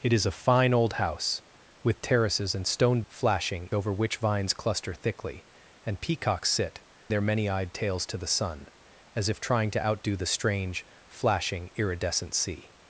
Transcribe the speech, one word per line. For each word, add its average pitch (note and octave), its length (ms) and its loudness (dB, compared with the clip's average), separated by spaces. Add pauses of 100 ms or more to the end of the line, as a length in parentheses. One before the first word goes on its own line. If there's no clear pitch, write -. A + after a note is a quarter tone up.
It A#2+ 120 4
is G#2+ 120 4
a G2+ 60 4
fine B2+ 420 4
old A#2 200 4
house, - 500 -2 (400)
with A#2 180 2
terraces G#2+ 540 2
and F#2+ 100 -4
stone B2 420 4
flashing F#2 680 0
over G#2 200 0
which G#2+ 260 0
vines G#2 340 0
cluster - 400 -2
thickly, - 540 -6 (400)
and G2+ 160 -4
peacocks - 500 -2
sit, - 300 -2 (280)
their G#2 120 2
many G#2+ 280 2
eyed F#2+ 240 -2
tails F#2+ 340 -2
to - 100 -8
the F#2 100 -8
sun, D#2 420 -4 (440)
as G#2 160 -2
if G#2 120 -2
trying A2 300 2
to G#2 140 -2
outdo G#2+ 300 0
the F2+ 100 -4
strange, F#2+ 600 -2 (220)
flashing, F#2+ 680 -2
iridescent F2 580 -2
sea. - 380 -6 (180)